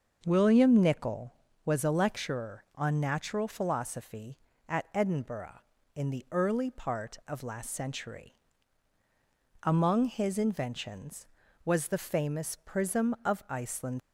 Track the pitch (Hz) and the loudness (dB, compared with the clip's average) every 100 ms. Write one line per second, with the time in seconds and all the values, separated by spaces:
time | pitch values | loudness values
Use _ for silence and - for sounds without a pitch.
0 | _ _ 170 180 208 226 262 233 175 147 | _ _ 2 4 8 8 8 8 6 4
1 | 120 104 120 _ _ _ - 151 151 160 | -2 -6 -10 _ _ _ 0 2 2 2
2 | 208 - - 131 110 101 _ - 147 151 | 0 0 -6 -6 -6 -12 _ -4 0 0
3 | 147 147 - 208 214 - 185 135 123 127 | 0 -2 -4 -4 -4 -4 -2 -2 -4 -10
4 | - 110 110 135 _ _ - 160 - 196 | -12 -14 -14 -16 _ _ -4 -4 -2 0
5 | 202 156 120 113 82 - _ _ _ - | 0 0 -2 -10 -10 -16 _ _ _ -4
6 | 139 131 - 180 185 226 262 - - 117 | -4 -4 -4 0 0 0 -2 -4 -4 -4
7 | 110 - - 139 123 113 - - 139 139 | -6 -14 -12 -10 -8 -10 -10 -6 -6 -6
8 | - 98 - _ _ _ _ _ _ _ | -10 -14 -18 _ _ _ _ _ _ _
9 | _ _ _ _ _ _ - 165 170 214 | _ _ _ _ _ _ 2 4 4 4
10 | 254 - 202 196 220 185 123 120 - 101 | 0 0 -2 0 0 0 -6 -6 -10 -10
11 | 143 - - _ _ _ - 170 - 190 | -14 -16 -20 _ _ _ 0 0 0 -4
12 | - 165 147 151 156 - - 196 190 226 | 0 0 0 -2 -6 -10 -4 -2 0 2
13 | 233 233 - 202 - 131 123 - 127 127 | 0 0 -2 -2 -4 -6 -6 -6 -6 -6
14 | _ | _